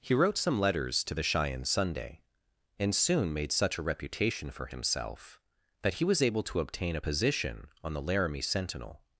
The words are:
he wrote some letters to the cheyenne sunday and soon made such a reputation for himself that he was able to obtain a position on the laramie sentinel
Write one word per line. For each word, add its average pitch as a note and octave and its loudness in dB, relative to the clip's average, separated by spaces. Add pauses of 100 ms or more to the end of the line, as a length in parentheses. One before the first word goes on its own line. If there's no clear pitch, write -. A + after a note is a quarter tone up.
he C3 2
wrote F3+ 4
some D3 2
letters D#2+ 2
to - -4
the D#2 0
cheyenne C#2 0
sunday D#2 -2 (560)
and G2+ 2
soon A2 2
made D2+ -2
such - 2
a E2 -4
reputation D#2 -2
for - -8
himself - -6 (400)
that G2 0
he E3+ 2
was F#3 2
able A2 2
to - 0
obtain E2 -2
a D2+ -2
position D2 -2 (120)
on D#2+ -4
the C#2+ -2
laramie D#2+ 0
sentinel C#2 -4 (140)